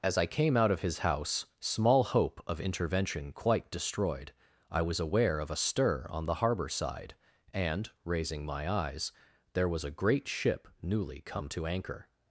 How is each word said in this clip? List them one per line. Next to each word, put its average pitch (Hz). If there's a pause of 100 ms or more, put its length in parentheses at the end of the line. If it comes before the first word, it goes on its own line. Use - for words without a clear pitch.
As 95
I 90
came 151
out 113
of 90
his 85
house, 73 (140)
small 120
hope 90
of 80
intervention 90
quite -
destroyed, 82 (400)
I 82
was 85
aware 85
of 76
a -
stir 101
on 80
the 80
harbour 113
side, - (400)
and, 92 (160)
raising 82
my 73
eyes, 80 (420)
there 90
was 80
a 71
great 107
ship - (140)
newly 82
come 73
to 80
anchor. - (240)